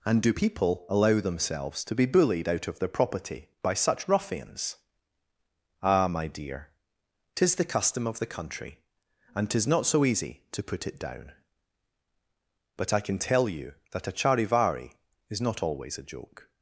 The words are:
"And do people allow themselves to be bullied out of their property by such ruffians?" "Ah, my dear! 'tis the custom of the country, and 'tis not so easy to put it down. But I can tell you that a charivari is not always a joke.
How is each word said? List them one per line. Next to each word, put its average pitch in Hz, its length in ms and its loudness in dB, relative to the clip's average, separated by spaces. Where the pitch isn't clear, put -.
"And 110 180 4
do 117 100 4
people 104 580 0
allow 107 320 4
themselves 82 640 -4
to 110 100 -4
be 127 100 4
bullied 127 420 4
out 87 200 0
of 90 120 -8
their 92 160 -2
property - 540 -2
by 92 120 0
such - 340 0
ruffians?" - 720 -2
"Ah, 95 240 4
my 82 220 -4
dear! 69 420 -10
'tis - 220 2
the 175 140 -2
custom - 360 0
of 110 120 -4
the - 140 -6
country, - 460 -10
and 104 160 0
'tis 113 160 2
not 170 180 2
so 147 200 4
easy 101 480 -2
to 104 100 -6
put - 240 -6
it - 120 -8
down. 62 340 -10
But 95 160 0
I 104 80 2
can 98 180 -4
tell 127 300 2
you 71 260 -8
that - 180 -6
a 95 40 -6
charivari 107 800 2
is 104 120 -6
not 120 220 -2
always 71 340 -4
a 69 80 -14
joke. - 420 -16